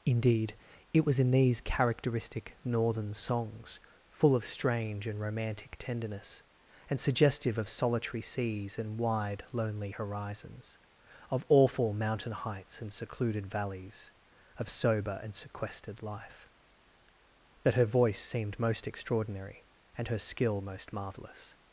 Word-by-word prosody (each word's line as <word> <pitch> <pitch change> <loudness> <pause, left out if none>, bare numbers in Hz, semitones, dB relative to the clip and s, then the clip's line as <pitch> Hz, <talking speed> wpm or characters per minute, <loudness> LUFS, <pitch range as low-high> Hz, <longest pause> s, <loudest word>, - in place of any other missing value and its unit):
Indeed, 115 -5 +3 0.4
it 160 -1 +6
was 140 -3 +4
in 130 -1 +5
these 130 -3 +6
characteristic 115 -2 -1
Northern 115 -3 0
songs, 115 +1 -2 0.3
full 150 -4 +5
of 120 - 0
strange 110 -6 -1
and 110 -2 -4
romantic 110 0 -5
tenderness, 115 -5 -5 0.5
and 140 - -1
suggestive 140 -3 +5
of 110 -2 -2
solitary 120 +1 0
seas 110 -5 -2
and 110 0 -5
wide, 110 -3 -1
lonely 105 -4 -3
horizons, 105 0 -6 0.5
of 130 +1 -1
awful 130 -5 +7
mountain 110 +1 -2
heights 105 -2 -7
and 105 -3 -8
secluded 110 -2 -2
valleys 100 0 -6 0.5
of - - -5
sober 105 -3 +3
and 105 -2 -5
sequestered 105 +1 -5
life, 105 -1 -11 1.1
that - - +4
her 125 -1 +7
voice 115 -2 +4
seemed 105 -4 -2
most 115 -1 0
extraordinary 105 -4 -4 0.3
and 120 0 -4
her 115 -3 -1
skill 105 0 +2
most 95 -1 -8
marvellous. 100 -2 -10
110 Hz, 125 wpm, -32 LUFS, 105-120 Hz, 1.1 s, awful